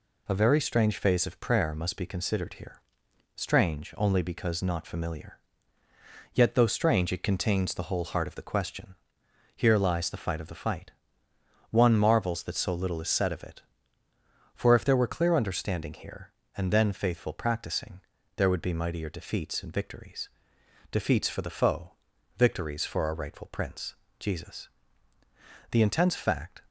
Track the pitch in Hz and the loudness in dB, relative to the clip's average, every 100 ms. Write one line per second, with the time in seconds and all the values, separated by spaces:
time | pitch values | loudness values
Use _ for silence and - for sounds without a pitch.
0 | _ _ - 98 113 147 - 120 110 - | _ _ -4 2 4 4 2 2 2 2
1 | 101 90 90 - - 120 80 78 85 - | 2 2 0 -6 0 0 0 -2 -6 -4
2 | 92 90 - 104 82 - - - _ _ | -6 -6 -4 -4 -4 -8 -16 -16 _ _
3 | _ _ _ - - 143 92 76 - - | _ _ _ -14 0 2 2 -2 -8 -2
4 | 104 95 87 85 90 82 92 85 - 85 | 2 2 0 -4 -4 -2 -2 -2 -4 -6
5 | 85 78 - - _ _ _ _ _ _ | -4 -6 -10 -18 _ _ _ _ _ _
6 | - - - - 120 - 117 - 165 110 | -20 -20 -6 2 4 6 4 4 2 2
7 | 90 90 - 95 113 98 90 - 85 92 | 2 0 0 0 2 2 0 -4 -4 -4
8 | 82 90 80 - - 104 92 - - - | -2 -2 -2 -6 -4 -4 -4 -10 -16 -20
9 | _ _ _ _ _ - 117 107 98 87 | _ _ _ _ _ 0 4 4 4 0
10 | - - - 80 85 82 113 85 - _ | -4 -6 -4 -4 -8 -6 -6 -6 -10 _
11 | _ _ _ _ _ _ _ 110 120 110 | _ _ _ _ _ _ _ 4 6 6
12 | 104 113 92 87 - - - 87 92 82 | 6 4 2 -4 -6 -4 -4 -2 -2 -4
13 | 80 - 95 85 - - _ _ _ _ | -4 -2 -2 -2 -10 -16 _ _ _ _
14 | _ _ _ _ _ _ 123 120 - 131 | _ _ _ _ _ _ 4 6 6 2
15 | 123 - 175 165 101 - - 87 78 73 | 2 0 2 2 0 -4 -2 -4 -4 -10
16 | 82 82 90 _ _ - 92 104 107 95 | -14 -14 -18 _ _ -4 2 4 2 0
17 | 95 85 - - 120 113 - - - 90 | -4 -2 -8 -4 -2 -2 -4 -8 -8 -16
18 | _ _ _ - 95 90 92 85 85 82 | _ _ _ 0 2 2 -2 -2 -2 -4
19 | 78 80 - 104 78 - 78 98 - - | -8 -10 -6 -4 -4 -8 -4 -6 -6 -12
20 | - - - _ _ _ _ _ - 107 | -14 -12 -14 _ _ _ _ _ -4 -4
21 | - 117 - - 87 - 117 80 82 _ | 2 0 2 -6 -8 0 0 0 -10 _
22 | _ _ _ - 123 110 78 73 - 92 | _ _ _ 2 2 2 -6 -6 -4 -2
23 | 78 78 73 - - - 76 - - - | -2 -2 -8 -10 -12 -6 -8 -8 -16 -16
24 | _ _ - 87 - - - _ _ _ | _ _ -6 -6 -8 -18 -20 _ _ _
25 | _ _ _ _ - - - 117 107 - | _ _ _ _ -20 -20 -2 4 4 4
26 | 180 - - 73 78 - _ | 0 2 -2 -2 -6 -16 _